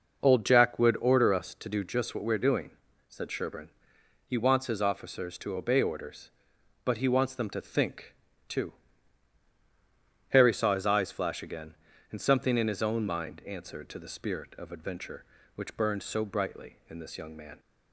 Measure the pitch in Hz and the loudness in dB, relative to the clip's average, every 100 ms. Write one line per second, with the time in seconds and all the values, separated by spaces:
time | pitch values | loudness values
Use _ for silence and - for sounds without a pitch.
0 | _ _ 143 127 - 123 120 - 120 107 | _ _ 6 6 8 6 6 6 4 4
1 | 123 131 113 95 - - 104 104 95 120 | 4 6 6 4 -2 -12 -4 -4 -2 -4
2 | 113 104 107 110 127 110 76 _ _ _ | -4 -6 -2 0 2 0 -4 _ _ _
3 | _ - 90 - 85 80 78 _ _ _ | _ -10 -8 -6 -6 -8 -14 _ _ _
4 | _ _ _ 120 123 131 131 104 101 95 | _ _ _ 0 2 2 0 0 0 -2
5 | 92 - 90 - - 92 87 131 98 78 | -8 -8 -8 -8 -6 -4 0 2 2 -2
6 | 73 - - _ _ _ _ _ - 110 | -10 -14 -20 _ _ _ _ _ -4 0
7 | 127 127 131 - 110 101 - - 113 - | 2 2 0 -2 -4 -4 -2 0 0 -2
8 | - _ _ _ _ - 90 - _ _ | -20 _ _ _ _ -6 -6 -10 _ _
9 | _ _ _ _ _ _ _ _ _ _ | _ _ _ _ _ _ _ _ _ _
10 | _ _ _ 135 123 104 110 98 101 104 | _ _ _ 6 6 4 0 2 2 2
11 | 95 - 87 82 82 82 78 - _ - | 0 -4 -4 -4 -8 -10 -10 -16 _ -20
12 | _ 107 - 135 131 120 110 101 110 113 | _ -4 2 2 2 0 0 0 -2 0
13 | 104 85 82 73 - 95 - 78 73 - | -2 -2 -6 -10 -10 -10 -10 -12 -12 -14
14 | 82 - 107 87 71 - 82 80 78 87 | -12 -8 -6 -6 -8 -14 -12 -8 -8 -8
15 | - 71 - _ _ - 101 - 107 101 | -10 -14 -16 _ _ -10 -10 -2 -2 0
16 | - 110 107 104 98 - - - _ 82 | -4 -4 -2 -2 -2 -6 -16 -18 _ -12
17 | 80 - 80 78 76 78 _ _ _ | -10 -10 -12 -12 -14 -18 _ _ _